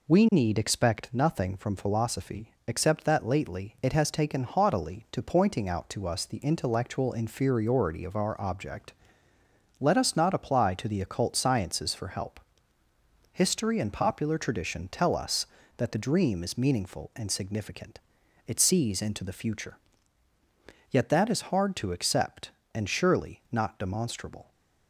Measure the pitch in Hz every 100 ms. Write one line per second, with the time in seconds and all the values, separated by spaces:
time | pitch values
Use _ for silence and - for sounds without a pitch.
0 | - 175 226 180 113 107 113 - 120 107
1 | - 120 151 - 92 95 107 95 101 104
2 | 117 - - 98 110 _ - 113 156 156
3 | - 156 107 147 131 90 95 - 131 151
4 | 151 - 151 135 120 - 202 110 78 92
5 | - - - 175 202 135 95 87 - 107
6 | 92 85 - 107 143 165 131 113 123 -
7 | 131 - 113 - 135 123 110 127 90 85
8 | 85 104 104 - 101 92 - 101 - _
9 | _ _ _ _ _ _ _ _ 139 220
10 | 254 - 175 170 - 131 101 92 110 104
11 | 92 - 117 - 131 127 82 - - -
12 | 98 - - - _ _ _ _ _ _
13 | _ _ _ - 185 - 220 226 110 -
14 | 104 - 151 160 - 110 - 82 92 -
15 | 175 82 - - - - _ - 120 110
16 | 113 175 156 90 87 - 131 123 95 -
17 | 82 - 104 - 98 107 - 101 101 -
18 | _ _ _ _ - 120 - 185 120 95
19 | 107 98 92 - 113 107 - - _ _
20 | _ _ _ _ _ _ - - _ 131
21 | 117 151 220 202 - 185 202 185 98 87
22 | - 135 - - - _ _ - 101 -
23 | 185 135 - 104 _ 117 110 - 95 104
24 | 117 - - - - _ _ _